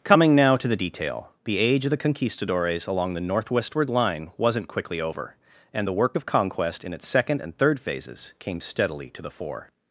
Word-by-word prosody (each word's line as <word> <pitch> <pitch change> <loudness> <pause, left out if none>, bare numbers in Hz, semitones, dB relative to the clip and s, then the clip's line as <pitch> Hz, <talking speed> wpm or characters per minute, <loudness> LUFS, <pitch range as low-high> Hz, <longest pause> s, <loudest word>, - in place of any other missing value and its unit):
Coming 165 -6 +8
now 135 -2 +7
to 125 - -3
the 115 - +2
detail, 90 -4 -5
the 105 -3 -1
age 130 +4 +4
of 140 - 0
the 150 - +2
conquistadores 90 - -1
along 90 -1 -1
the 85 - -5
northwestward 115 +10 0
line 100 -11 0
wasn't 115 -5 +1
quickly 85 - -5
over, 80 -1 -6 0.4
and 105 -2 -2
the 95 - -2
work 90 - +1
of - - -3
conquest - - 0
in - - -7
its - - -6
second 145 -2 +2
and 85 -1 -11
third 140 -1 +3
phases 65 - -7
came 85 - -7
steadily 70 -4 -2
to - - -15
the - - -9
fore. - - -10
110 Hz, 200 wpm, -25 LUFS, 85-135 Hz, 0.4 s, Coming